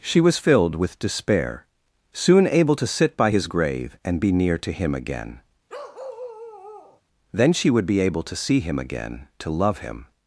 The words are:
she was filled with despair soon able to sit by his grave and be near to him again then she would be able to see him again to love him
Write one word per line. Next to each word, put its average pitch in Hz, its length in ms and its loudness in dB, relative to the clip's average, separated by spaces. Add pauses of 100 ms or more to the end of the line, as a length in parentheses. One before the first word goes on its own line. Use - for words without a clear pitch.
she - 160 2
was 170 200 4
filled 87 380 4
with 87 220 -2
despair 85 680 -2 (480)
soon 185 340 6
able 156 280 4
to 123 120 -4
sit - 300 0
by 107 120 4
his 92 180 2
grave 71 580 -2
and 90 180 -2
be 101 100 2
near 90 280 2
to - 120 -6
him 82 220 -4
again 60 460 -8 (1900)
then 127 200 2
she - 160 0
would 113 160 2
be 98 160 2
able 82 220 0
to - 140 -12
see 135 240 0
him 80 180 -6
again 62 500 -10 (120)
to 82 100 -8
love 90 280 0
him 58 280 -14 (200)